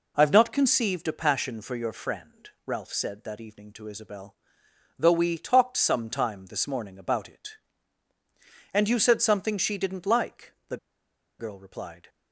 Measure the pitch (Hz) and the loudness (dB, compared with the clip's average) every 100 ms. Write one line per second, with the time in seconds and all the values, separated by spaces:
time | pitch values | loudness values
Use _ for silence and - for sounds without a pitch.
0 | _ - 151 190 226 - 277 - 220 180 | _ 2 6 8 6 2 2 2 0 0
1 | - - 160 135 - 113 - 123 117 - | -2 0 0 0 -4 -8 -6 -4 -4 -4
2 | - 98 80 _ - _ - 117 98 - | -6 -6 -8 _ -20 _ -6 -6 -4 -6
3 | 110 104 113 107 110 104 104 101 107 104 | -6 -8 -10 -10 -12 -14 -18 -12 -12 -10
4 | 107 101 101 _ _ _ _ _ _ - | -12 -12 -14 _ _ _ _ _ _ 2
5 | 160 170 175 165 - 262 254 - - 127 | 4 6 2 -2 4 4 4 -2 0 0
6 | 113 135 120 98 95 104 - 131 101 95 | -2 -2 -2 -2 -10 -6 -4 -4 -6 -10
7 | 90 120 98 - - - _ _ _ _ | -2 -2 -2 -18 -20 -20 _ _ _ _
8 | _ _ _ _ - - _ 202 208 233 | _ _ _ _ -20 -20 _ 0 2 2
9 | - 226 - 202 214 202 - 202 185 185 | 4 4 4 2 0 -2 -4 -2 -2 -4
10 | 196 233 165 - - _ _ 123 _ _ | 0 0 0 -8 -20 _ _ -10 _ _
11 | _ _ _ _ 113 98 95 - 90 87 | _ _ _ _ -8 -8 -12 -10 -10 -12
12 | - _ _ | -20 _ _